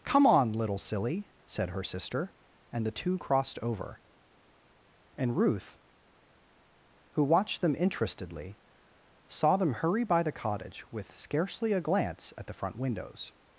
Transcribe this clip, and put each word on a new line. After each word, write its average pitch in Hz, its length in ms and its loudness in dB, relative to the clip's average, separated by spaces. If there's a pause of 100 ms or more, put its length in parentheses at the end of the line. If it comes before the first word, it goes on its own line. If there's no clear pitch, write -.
Come 285 220 6
on, 143 260 6
little 107 280 0
silly!" 123 500 -2 (160)
said 92 240 -2
her 90 140 -4
sister, 131 500 -4 (380)
and 113 140 -2
the 107 60 0
two - 280 -2
crossed - 400 0
over 110 400 -4 (1160)
and 123 200 0
Ruth, 151 400 0 (1300)
who 151 120 2
watched 165 380 2
them 156 140 2
interestedly, 92 800 -2 (720)
saw 160 300 2
them 170 180 2
hurry 196 300 0
by 170 180 4
the 156 80 0
cottage - 600 -6
with 107 240 -8
scarcely 190 580 -2
a 190 80 2
glance 156 560 -2
at - 100 -10
the 104 60 -10
front 95 240 -6
windows. 120 560 -4 (260)